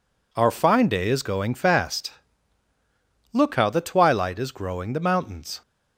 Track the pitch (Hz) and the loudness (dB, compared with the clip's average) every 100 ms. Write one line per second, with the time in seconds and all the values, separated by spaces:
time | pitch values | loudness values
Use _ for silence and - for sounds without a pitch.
0 | _ _ _ - 117 - 165 233 214 98 | _ _ _ 0 0 4 2 4 2 0
1 | 95 131 - 98 104 123 185 160 82 - | 0 -2 -2 -4 -4 0 2 2 0 -10
2 | - - _ _ _ _ _ _ _ _ | -12 -20 _ _ _ _ _ _ _ _
3 | _ _ _ 233 294 - 107 147 - 185 | _ _ _ 0 0 2 0 0 0 2
4 | 170 113 92 92 135 - 95 90 95 143 | 4 4 -2 -4 -8 -6 -6 -4 -6 -4
5 | 180 185 107 87 78 - _ _ _ | -2 -2 -4 -14 -14 -16 _ _ _